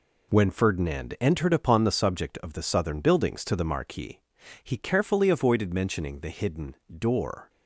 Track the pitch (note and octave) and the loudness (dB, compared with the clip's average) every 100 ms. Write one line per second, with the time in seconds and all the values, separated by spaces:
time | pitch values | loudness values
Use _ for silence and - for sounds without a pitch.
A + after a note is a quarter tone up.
0 | _ _ _ G#2 G2 - A2+ F2+ F2 C#2+ | _ _ _ 4 4 4 2 4 -2 -2
1 | B1 - B2+ F3 E3+ E3 - A2 A2 - | -8 0 2 2 2 0 4 4 4 2
2 | G2+ F2 D#2+ - F2 D#2 - G2 D#2 D2+ | -2 -2 -6 -6 -10 -8 -2 -2 -2 0
3 | C#3+ F3 F#2+ - - F2+ E2 C#2 - - | 2 2 0 -4 -4 -2 -2 -4 -6 -10
4 | - - _ _ - - - B2+ - F#3 | -10 -14 _ _ -20 -20 -8 -8 0 -2
5 | G#3 G3 G3 D#3+ B2+ A#2+ F#2+ F2+ F#2+ - | 2 2 2 4 2 2 0 -2 -2 -4
6 | D2+ C#2+ D#2+ - E2 D#2 C#2+ - _ E2 | -6 -8 -10 -4 -6 -4 -12 -12 _ -4
7 | A2+ A#2+ C#2 - - _ | -2 -2 -4 -10 -18 _